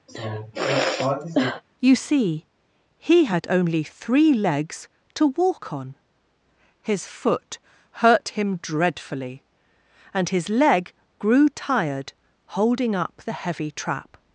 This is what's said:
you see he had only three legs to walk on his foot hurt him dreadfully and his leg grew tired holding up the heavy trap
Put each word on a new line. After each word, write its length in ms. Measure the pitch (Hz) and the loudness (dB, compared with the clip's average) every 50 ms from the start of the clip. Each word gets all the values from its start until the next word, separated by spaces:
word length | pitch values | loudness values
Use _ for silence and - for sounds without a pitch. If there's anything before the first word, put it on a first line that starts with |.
| _ _ - 117 113 110 110 107 110 - - 175 175 - 139 131 - - - - 127 - - - - 165 165 285 254 127 - - _ _ _ _ | _ _ -14 -10 -8 -8 -8 -10 -12 -12 -8 -6 -2 0 0 0 0 0 -2 -2 -2 -2 -2 -2 -6 -2 0 0 0 0 -4 -8 _ _ _ _
you 140 | - 254 262 | 4 4 4
see 520 | - - - 302 277 233 175 156 156 _ _ _ _ _ _ _ _ _ _ _ | 4 2 0 0 2 2 0 -2 -4 _ _ _ _ _ _ _ _ _ _ _
he 280 | _ - - 339 349 311 | _ 2 4 4 4 4
had 200 | 226 185 170 - - | 4 0 -2 0 0
only 340 | 185 185 180 170 160 160 151 | 0 2 2 2 0 -2 -2
three 500 | - - - - - 247 285 311 320 285 | -4 -12 -14 -4 0 4 4 6 6 4
legs 540 | 220 202 180 147 143 156 165 - - - _ _ _ _ _ _ | 4 2 0 0 0 -2 -6 -10 -18 -18 _ _ _ _ _ _
to 140 | - 311 | 0 0
walk 440 | 285 262 - 359 370 339 - - - | 0 2 2 0 0 0 -2 -8 -10
on 220 | 160 139 131 135 139 _ _ _ _ _ _ _ _ _ _ _ _ _ _ _ _ _ | -10 -10 -10 -12 -14 _ _ _ _ _ _ _ _ _ _ _ _ _ _ _ _ _
his 240 | _ - 208 180 - | _ -4 -4 -4 -4
foot 540 | - - - - 240 175 - _ _ - - _ _ _ _ _ _ _ - | -12 -18 -4 -2 -2 -2 -2 _ _ -20 -20 _ _ _ _ _ _ _ 2
hurt 280 | - 233 233 - _ - | 4 4 4 4 _ -6
him 280 | - 214 208 202 190 | -6 -4 -4 -2 -4
dreadfully 840 | 175 - - 156 151 170 180 147 - - - 156 135 131 127 127 139 _ _ _ _ _ _ _ _ _ _ _ _ _ - | -6 -6 -6 -2 0 0 0 -2 -4 -10 -10 -8 -8 -8 -10 -12 -16 _ _ _ _ _ _ _ _ _ _ _ _ _ -6
and 180 | - 196 180 - | -4 -2 -2 0
his 200 | 190 180 165 - | -2 -2 -2 -2
leg 420 | 214 240 294 302 214 180 180 - _ _ _ _ _ _ | 0 2 4 4 2 2 -2 -6 _ _ _ _ _ _
grew 280 | - 208 240 269 294 294 | 0 2 4 4 4 4
tired 640 | _ - - - 269 226 170 147 139 135 139 - _ _ _ _ _ _ _ _ | _ -4 -4 -2 -2 0 0 -2 -4 -6 -8 -12 _ _ _ _ _ _ _ _
holding 440 | - 190 208 233 247 240 254 226 208 | -2 0 0 2 2 0 0 -2 0
up 220 | 180 170 - _ - - | -2 -4 -6 _ -10 -10
the 60 | - | -10
heavy 400 | 185 - - 180 165 - 156 151 | -10 -6 -6 -8 -6 -4 -6 -8
trap 440 | - - - 175 143 135 - _ - _ _ _ | -8 -8 -6 -6 -6 -6 -8 _ -20 _ _ _